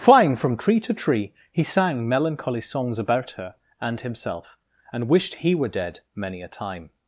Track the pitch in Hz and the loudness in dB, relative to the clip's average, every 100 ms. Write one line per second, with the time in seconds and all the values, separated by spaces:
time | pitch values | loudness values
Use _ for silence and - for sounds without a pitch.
0 | - 262 170 123 139 117 - 226 - 214 | 10 8 8 2 0 0 2 2 0 -2
1 | - 117 101 _ _ - 156 - 185 131 | 0 0 -2 _ _ -2 0 2 0 0
2 | 117 131 160 151 - 117 - 139 123 110 | 0 0 0 -2 -4 -4 -4 -4 -2 -2
3 | 110 127 127 - 92 - _ _ 120 117 | 0 -2 -2 -12 -12 -14 _ _ -6 -6
4 | 123 113 113 85 - - _ _ - 120 | -6 -6 -6 -8 -10 -20 _ _ -10 -6
5 | 120 175 - - 165 180 123 98 87 - | 2 2 0 -2 0 0 0 -2 -6 -8
6 | _ - 98 90 87 - 104 92 80 _ | _ -10 -8 -8 -14 -10 -10 -10 -14 _